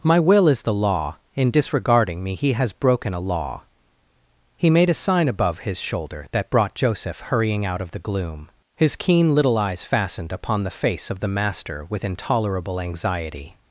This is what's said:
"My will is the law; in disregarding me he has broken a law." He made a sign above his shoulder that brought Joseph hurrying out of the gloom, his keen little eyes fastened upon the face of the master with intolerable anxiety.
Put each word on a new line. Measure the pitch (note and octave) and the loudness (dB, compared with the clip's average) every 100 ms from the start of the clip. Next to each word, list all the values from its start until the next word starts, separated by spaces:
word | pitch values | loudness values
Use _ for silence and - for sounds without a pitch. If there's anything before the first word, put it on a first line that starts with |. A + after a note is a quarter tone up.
"My | D#3+ E3+ | 4 4
will | E3 G3+ F3 | 6 6 6
is | C3 | 2
the | - | 0
law; | G#2 G#2 F2+ D2+ - _ | 0 0 0 -4 -10 _
in | - B2+ | -2 2
disregarding | D3 C#3 C#3 G2+ A#2+ G2 E2+ | 2 0 -2 4 4 4 -2
me | F#2+ | -6
he | F#2 C#3+ | -2 -2
has | A#2+ B2 | 0 -2
broken | - C3+ B2 G#2+ | 0 2 2 0
a | F2+ | -4
law." | F#2 F2 C#2+ - _ _ _ _ _ _ _ _ _ _ | -2 -2 -4 -8 _ _ _ _ _ _ _ _ _ _
He | E3 | 4
made | D#3+ F3 | 4 4
a | |
sign | E3 - F#3 D3+ | 2 2 2 2
above | G2+ F#2+ E2 | 2 -2 0
his | G#2+ F#2 | -6 -4
shoulder | - F#2+ D2+ D2+ D2 | -4 -6 -6 -10 -4
that | F#2 - | -4 0
brought | A#2+ G2+ | 2 2
Joseph | - B2+ G#2+ F2+ - | 0 0 0 -6 -8
hurrying | - A#2+ A2 G#2 | -4 0 0 0
out | G2 F2+ | -2 -4
of | F2 | -6
the | E2+ | -8
gloom, | G#2+ G2 F2 D2+ D2+ _ _ | -4 -4 -4 -8 -16 _ _
his | _ D#3 | _ 0
keen | - - F3 E3 | 2 2 4 6
little | D3 C#3 A2+ | 4 4 2
eyes | G2+ F2+ | 0 -4
fastened | - A#2 G2 - E2 | -2 0 0 -4 -6
upon | F2+ - G#2 | -8 -2 -2
the | F#2+ | -2
face | - B2+ F2 - | -2 -2 -2 -4
of | F#2 | -4
the | G2+ | -2
master | G2 G#2 - - D2+ | 0 -2 -4 -8 -10
with | D#2+ G2+ | -6 -4
intolerable | G2+ F2+ - B2 G#2+ F#2+ F2+ F2+ | -4 -6 -2 0 0 -2 -4 -4
anxiety. | F2 F2 G2+ F2+ D#2+ C#2+ C#2 - _ | -4 -4 -4 -4 -6 -10 -14 -18 _